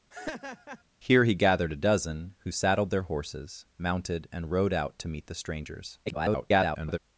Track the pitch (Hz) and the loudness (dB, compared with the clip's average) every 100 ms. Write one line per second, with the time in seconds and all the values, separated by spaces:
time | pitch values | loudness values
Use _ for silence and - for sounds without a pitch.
0 | _ - - 277 277 247 - 262 _ _ | _ -10 -8 -8 -10 -14 -16 -18 _ _
1 | - 127 117 90 98 92 85 73 101 104 | 4 6 6 4 4 4 0 0 2 2
2 | 82 78 87 - - - 95 98 101 98 | 0 -6 -10 -10 -8 0 2 2 2 0
3 | 90 76 73 67 71 - - - 87 90 | -2 -4 -4 -10 -12 -16 -20 -6 -2 -2
4 | 87 85 - 87 80 90 98 85 71 - | -2 -6 -4 -8 -2 2 2 2 -2 -6
5 | 87 76 - 82 - 80 73 - - - | -8 -8 -8 -10 -6 -8 -8 -12 -14 -10
6 | - - 98 107 - 98 87 76 78 85 | -8 -2 0 0 4 4 4 0 -2 -4
7 | _ | _